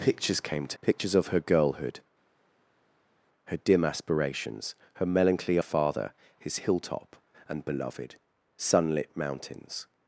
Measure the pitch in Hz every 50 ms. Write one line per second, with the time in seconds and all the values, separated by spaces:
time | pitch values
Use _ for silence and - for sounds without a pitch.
0 | - 131 - - - - 95 - - - 76 73 71 - - - - - 107 -
1 | - 95 92 95 85 - 92 87 - - 90 80 76 71 67 - 76 60 - -
2 | _ _ _ _ _ _ _ _ _ _ _ _ _ _ _ _ _ _ _ _
3 | _ _ _ _ _ _ _ _ _ - 85 78 _ - 95 87 82 76 - -
4 | - - 82 78 76 69 67 - - 60 55 52 - - - _ _ _ _ -
5 | 95 90 90 92 92 95 92 87 - - 87 85 82 - - 78 76 73 71 -
6 | 50 50 _ _ _ _ _ _ - 143 - - - - 92 87 - - - -
7 | - _ - _ _ _ _ - - - 78 78 69 76 73 67 65 64 - -
8 | 62 62 - _ _ _ _ _ _ _ _ - - - - 90 82 80 78 76
9 | - _ _ 80 78 71 67 67 - - 57 50 50 - - - - _ _ _
10 | _